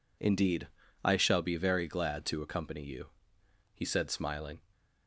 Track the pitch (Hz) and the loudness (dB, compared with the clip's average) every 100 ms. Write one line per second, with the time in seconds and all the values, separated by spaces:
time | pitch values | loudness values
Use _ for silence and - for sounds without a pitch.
0 | _ _ 104 98 95 85 - - - _ | _ _ 2 4 4 2 -4 -16 -20 _
1 | - 98 - 92 82 82 92 92 85 87 | 2 4 4 4 2 0 2 2 0 -2
2 | 82 76 - 78 73 87 78 76 71 64 | -2 -2 -4 -4 -4 -6 -6 -8 -8 -10
3 | - _ _ _ _ _ _ _ - 92 | -10 _ _ _ _ _ _ _ -2 0
4 | 82 - 76 73 76 76 _ _ _ _ | -2 -4 -4 -4 -6 -10 _ _ _ _